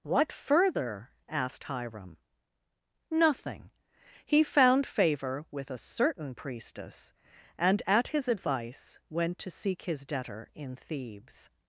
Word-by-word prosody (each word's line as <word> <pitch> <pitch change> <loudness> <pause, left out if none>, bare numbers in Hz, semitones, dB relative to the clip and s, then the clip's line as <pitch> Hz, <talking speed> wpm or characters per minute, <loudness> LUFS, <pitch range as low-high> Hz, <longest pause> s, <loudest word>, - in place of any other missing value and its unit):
"What - - +2
further?" 135 - +1 0.2
asked 130 -5 -3
Hiram. 110 - -7 0.9
"Nothing. 320 -3 +1 0.5
He 305 +1 +5
found 270 -2 +6
favor 140 -1 0
with 140 -1 -7
a 130 - -6
certain 230 - 0
priestess, 125 -3 -9 0.5
and 185 +4 +4
at 210 +6 +4
his 295 -4 -1
advice 135 - -3
went 170 +2 -1
to 185 - -4
seek 185 +1 -2
his 150 -6 -4
debtor 125 -6 -6
in 135 -4 -9
Thebes." 125 -8 -9
150 Hz, 120 wpm, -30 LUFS, -, 0.9 s, found